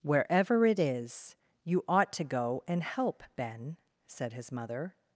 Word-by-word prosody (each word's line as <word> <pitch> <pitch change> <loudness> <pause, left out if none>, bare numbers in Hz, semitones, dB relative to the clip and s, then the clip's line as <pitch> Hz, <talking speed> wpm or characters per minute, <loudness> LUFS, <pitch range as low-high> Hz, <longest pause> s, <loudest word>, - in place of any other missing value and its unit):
"Wherever 185 +9 +4
it 220 -3 +5
is, 125 -7 -2 0.3
you 180 +2 +1
ought 190 +2 +5
to 170 - -2
go 125 -3 -2
and 175 0 0
help, 250 +8 -2
Ben," 120 +5 -7 0.3
said 120 -4 -7
his 125 0 -11
mother. 125 +9 -7
145 Hz, 150 wpm, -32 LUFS, 120-180 Hz, 0.3 s, it